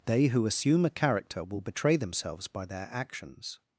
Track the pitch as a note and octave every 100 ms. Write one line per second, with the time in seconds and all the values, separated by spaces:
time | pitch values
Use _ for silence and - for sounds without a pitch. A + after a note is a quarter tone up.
0 | - A#2 C#3+ B2 A2 - C#3 E3 E3+ -
1 | D3 G#2 - F#2 F2 G2+ F#2 - D3 D#3+
2 | G2+ F2 F2 E2 - G2+ F#2 F#2+ F#2+ B2
3 | C3 - C#2+ - - - _